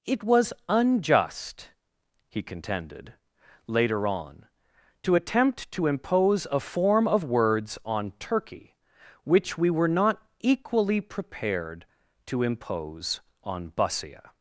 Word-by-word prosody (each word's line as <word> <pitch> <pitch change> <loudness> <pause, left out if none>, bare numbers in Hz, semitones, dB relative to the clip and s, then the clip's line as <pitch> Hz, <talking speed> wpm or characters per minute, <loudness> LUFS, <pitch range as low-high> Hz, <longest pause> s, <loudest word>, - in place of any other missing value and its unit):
It 260 -3 -1
was 240 +1 +5 0.2
unjust, 230 - +2 0.6
he - - -6
contended, 85 -3 -8 0.5
later 115 -2 +1
on, 80 -8 -6 0.6
to 180 - +4
attempt 240 +10 +2
to 170 -4 0
impose 185 +7 +2
a 140 -1 0
form 205 +9 +3
of 215 -5 +2
words 110 -5 +1
on 105 -3 -3
Turkey 220 -1 -5 0.5
which 185 -1 +3
we 175 +1 +3
were 165 0 +2
not 205 +6 +3 0.2
equally 225 -5 +2
prepared 95 - -6 0.4
to 125 -1 -2
impose 85 -9 -4 0.2
on 90 -3 -7
Bussia. - - -3
160 Hz, 110 wpm, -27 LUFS, -, 0.6 s, was